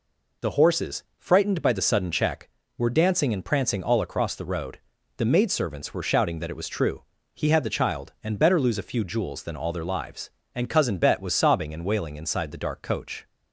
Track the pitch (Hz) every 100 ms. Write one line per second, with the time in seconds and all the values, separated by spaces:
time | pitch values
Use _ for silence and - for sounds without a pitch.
0 | _ _ _ _ 110 135 165 165 80 -
1 | _ _ - 185 202 175 135 101 - 107
2 | 92 - 98 71 - _ _ - 120 131
3 | 180 185 131 101 - 143 127 98 92 120
4 | 87 - 110 - 87 90 67 - _ _
5 | _ - 113 165 220 - 87 71 - 95
6 | - 135 98 82 82 73 - - 123 71
7 | _ _ _ - 147 156 131 - 123 73
8 | 69 _ 110 107 156 180 127 98 - 117
9 | 92 110 82 71 - 76 82 85 82 92
10 | 62 - - _ _ 123 123 156 131 95
11 | 135 107 95 - 156 117 76 78 87 107
12 | 80 73 80 95 80 73 80 69 - 90
13 | - - - _ _